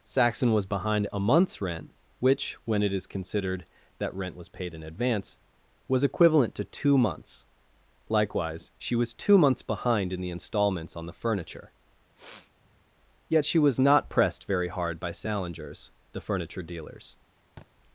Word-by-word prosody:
Saxon 120 +1 +2
was 105 -3 +2
behind 105 +1 0
a 100 - -2
month's 145 - +3
rent, 85 -5 -5 0.3
which, 130 +2 +2
when 105 -2 +1
it 100 -1 +1
is 95 - -3
considered 95 -1 -4 0.3
that - - -3
rent 95 -2 -6
was 90 0 -13
paid 90 -2 -8
in 80 0 -11
advance, 100 +7 -2 0.5
was 130 +1 +2
equivalent 150 -2 +5
to 105 - -3
two 140 +6 +2
months. 110 - -1 0.6
Likewise, 100 -7 -1
she 120 - -3
was 120 0 0
two 200 - +5
months 140 -8 +4
behind 105 -7 0
in 90 0 -4
the 90 -1 -4
installments 90 0 -2
on 85 0 -7
the 85 - -10
furniture. 100 0 -4 1.6
Yet 155 -2 +3
she 165 - +3
was 145 -5 +4
not 140 +2 +5
pressed - - +1
very 90 -2 0
hard 85 -2 -4
by 85 -1 -4
Salinger's, 95 -4 -6 0.2
the - - -7
furniture 95 -3 -4
dealers. 85 -2 -11
100 Hz, 155 wpm, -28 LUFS, 90-120 Hz, 1.6 s, equivalent